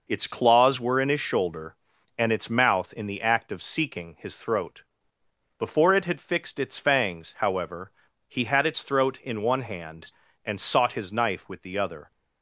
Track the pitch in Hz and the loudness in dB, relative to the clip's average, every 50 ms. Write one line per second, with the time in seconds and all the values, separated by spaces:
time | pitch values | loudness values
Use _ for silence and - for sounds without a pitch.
0 | _ - 110 98 - - - - 123 117 117 120 123 135 131 127 120 120 127 131 | _ -4 -4 -4 -4 -8 -4 2 6 6 8 8 8 6 4 2 -2 -2 0 0
1 | 135 139 147 147 - - - 110 92 87 80 80 78 80 - _ _ _ _ _ | 0 0 0 -2 -2 -2 0 0 0 0 -4 -8 -12 -12 -16 _ _ _ _ _
2 | _ _ _ - 117 113 110 104 - - 113 120 127 120 101 92 87 - - 98 | _ _ _ -2 2 2 2 0 -2 -2 0 2 4 4 4 2 -2 -6 -10 -8
3 | 104 101 101 - - 113 117 113 - - 104 87 - - - - 160 - - 90 | -8 -8 -6 -2 0 2 2 2 0 -6 -10 -8 -6 -6 -2 -2 -4 -4 -6 -12
4 | 85 85 82 _ - 95 - - - - 113 101 87 80 _ - _ _ _ _ | -12 -12 -16 _ -12 -12 -12 -10 -4 -2 -2 -2 -2 -4 _ -20 _ _ _ _
5 | _ _ _ _ _ _ _ _ _ _ _ _ - - - 151 160 180 190 196 | _ _ _ _ _ _ _ _ _ _ _ _ -8 -2 2 4 4 6 4 4
6 | - 170 175 135 - - 175 165 - - - - 135 - - - - 143 139 131 | 2 -2 -6 -6 -4 -4 -4 -4 -4 -6 -6 -6 -6 -6 -6 -2 2 4 4 4
7 | 113 95 87 82 82 - - - 110 101 92 92 87 80 85 85 95 - _ _ | 2 0 -4 -8 -14 -18 -6 -2 -2 0 0 0 -4 -6 -8 -12 -12 -14 _ _
8 | _ _ _ _ _ _ - 127 120 104 139 139 143 160 156 - - - 139 135 | _ _ _ _ _ _ -6 -4 -2 0 0 2 2 0 -4 -4 -6 -2 0 2
9 | 131 131 - - - 135 117 107 104 117 127 131 123 110 101 87 82 80 82 82 | 2 0 -2 -6 -10 -8 -6 -2 0 0 0 0 -2 -8 -10 -10 -10 -12 -14 -16
10 | - - _ _ _ _ _ _ _ 113 104 95 - - - 139 123 120 - 120 | -18 -20 _ _ _ _ _ _ _ -8 -6 -2 -2 2 2 2 2 2 -2 -4
11 | 101 87 104 117 120 110 92 82 - - 95 - _ 92 90 101 101 87 82 76 | -6 -4 -2 0 0 0 -2 -4 -8 -14 -14 -14 _ -6 -2 -2 -2 -2 -4 -12
12 | 76 _ _ _ _ _ _ _ | -16 _ _ _ _ _ _ _